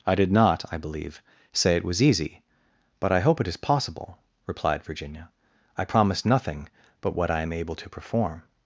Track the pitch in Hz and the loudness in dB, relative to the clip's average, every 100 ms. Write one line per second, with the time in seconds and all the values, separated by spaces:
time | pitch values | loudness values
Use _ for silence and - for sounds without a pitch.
0 | - 95 95 104 107 82 - 82 78 78 | 0 2 4 6 6 4 -4 -8 -8 -8
1 | 78 - _ _ _ - 92 87 90 90 | -10 -14 _ _ _ 0 2 2 0 2
2 | 143 92 76 - _ _ _ _ _ _ | 4 4 -2 -10 _ _ _ _ _ _
3 | 92 92 110 165 92 - - 143 - 80 | 0 2 2 2 -2 -4 -2 0 -2 -10
4 | - - _ _ - 85 80 76 - 78 | -16 -18 _ _ -12 -2 -2 -2 -6 -10
5 | 73 78 85 _ _ _ _ - 92 113 | -10 -12 -16 _ _ _ _ -8 0 2
6 | 104 92 110 131 - 73 73 _ _ _ | 2 2 2 0 0 -10 -14 _ _ _
7 | 98 82 85 82 80 82 80 80 - - | -6 -2 -2 0 -2 -6 -6 -8 -12 -16
8 | - 113 95 80 _ _ | -4 -2 -2 -6 _ _